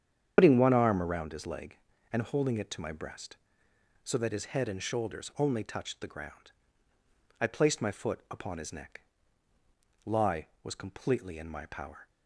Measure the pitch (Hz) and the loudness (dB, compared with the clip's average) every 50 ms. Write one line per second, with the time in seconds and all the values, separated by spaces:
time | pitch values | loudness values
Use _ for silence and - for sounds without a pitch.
0 | _ _ _ _ _ _ _ - 185 160 131 120 127 131 127 120 117 113 104 92 | _ _ _ _ _ _ _ 8 10 10 10 8 8 8 6 6 6 6 4 2
1 | 87 85 87 85 78 78 80 76 76 87 76 71 76 73 - _ _ _ _ _ | 0 -2 -2 -4 -4 -6 -8 -10 -8 -8 -8 -8 -8 -14 -16 _ _ _ _ _
2 | _ _ - 113 110 - - 143 139 131 120 107 98 - - - 85 78 80 78 | _ _ -4 -4 -2 0 -2 0 0 0 0 -2 -4 -6 -8 -8 -6 -8 -8 -8
3 | 76 71 - - - - - _ _ _ _ _ _ _ _ _ _ _ _ _ | -10 -12 -10 -14 -16 -18 -18 _ _ _ _ _ _ _ _ _ _ _ _ _
4 | _ - - 123 113 113 107 101 - - - 135 127 110 98 95 - - - 120 | _ -2 -2 0 0 0 -2 -4 -6 -4 -2 -2 -2 -2 -4 -6 -4 -4 -2 -2
5 | 113 101 - - - - _ - 147 147 127 110 104 - - 101 - - - _ | -4 -4 -6 -10 -12 -10 _ 0 0 2 2 -2 -4 -4 -8 -8 -8 -8 -10 _
6 | - - - 76 73 73 - - _ - _ _ _ _ _ _ _ _ _ _ | -12 -10 -10 -10 -12 -12 -14 -18 _ -20 _ _ _ _ _ _ _ _ _ _
7 | _ _ _ _ _ _ _ _ 117 113 - - 156 151 - - 120 104 98 - | _ _ _ _ _ _ _ _ -2 -2 2 2 2 2 4 2 -2 -2 -2 -2
8 | - 110 95 - _ _ - - - 98 87 82 78 - - 78 71 - _ - | -4 -4 -4 -4 _ _ -14 -10 -8 -8 -8 -8 -8 -10 -10 -12 -14 -14 _ -20
9 | _ _ _ _ _ _ _ _ _ _ _ _ _ _ _ _ _ _ _ _ | _ _ _ _ _ _ _ _ _ _ _ _ _ _ _ _ _ _ _ _
10 | _ 104 107 110 107 98 87 80 76 _ _ _ _ 104 - - - 95 _ - | _ -2 0 2 2 2 0 -2 -6 _ _ _ _ -12 -10 -8 -10 -10 _ -6
11 | - 139 127 - 92 92 82 80 80 82 78 76 76 - - - 73 73 73 - | -2 -2 -2 0 -2 -10 -10 -10 -10 -10 -10 -10 -10 -10 -10 -10 -10 -10 -12 -16
12 | - _ _ _ _ | -20 _ _ _ _